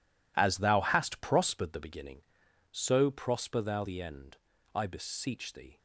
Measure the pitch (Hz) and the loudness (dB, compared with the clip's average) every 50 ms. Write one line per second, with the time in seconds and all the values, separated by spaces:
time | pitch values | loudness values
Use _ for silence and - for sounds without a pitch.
0 | _ _ _ _ _ _ _ - 98 98 92 95 98 104 107 101 - - - 170 | _ _ _ _ _ _ _ 2 4 4 2 2 4 4 4 4 4 4 2 2
1 | - - - - - - 135 170 180 - - - 95 80 - 78 80 80 80 80 | 2 0 -8 -8 -2 4 4 4 4 2 -2 -4 -6 -6 -6 -10 -10 -10 -10 -10
2 | 71 69 67 69 _ _ _ _ _ _ _ _ _ _ - - - - 127 131 | -10 -10 -14 -16 _ _ _ _ _ _ _ _ _ _ -8 -6 2 4 6 6
3 | 139 143 135 - - 127 123 - - - - 120 104 104 104 104 101 98 90 90 | 6 4 2 -2 -2 -2 -2 -2 -2 -2 -2 -2 0 0 -2 -2 -2 -4 -4 -6
4 | 87 82 73 67 67 69 - _ _ _ _ _ _ _ _ 104 110 92 85 80 | -6 -8 -10 -12 -16 -18 -20 _ _ _ _ _ _ _ _ -4 -4 -2 -6 -10
5 | - - - - - 135 117 - - - - 67 65 65 - _ | -10 -10 -8 -6 -4 -6 -6 -6 -10 -12 -12 -14 -18 -18 -20 _